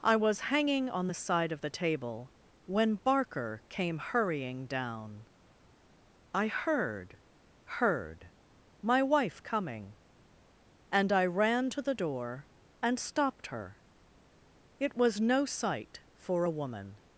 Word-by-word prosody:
"I 225 0 +7
was 215 +2 +2
hanging 280 -3 +3
on 180 -5 -2
the 180 - -2
side 170 -2 0
of 160 - -4
the 150 - -4
table 130 -8 -3 0.3
when 215 +3 +3
Barker 205 - 0
came 170 -4 -2
hurrying 145 - -1
down. 115 -5 -6 1.1
I 195 +3 +2
heard 110 - -1 0.5
heard 80 0 -1 0.5
my 250 +5 +4
wife 270 - +2
coming, 115 - -4 0.9
and 200 0 +4
I 190 -2 +6
ran 220 +8 +3
to 285 - -3
the 275 0 -1
door 135 - -5 0.4
and 240 +1 +2
stopped 280 -1 -1
her. - - -10 1.0
It 280 -1 -1
was 235 -3 +3
no 255 +5 +4
sight - - -4
for 175 -2 -1
a 175 - +2
woman. 110 -10 -7
185 Hz, 125 wpm, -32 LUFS, -, 1.1 s, I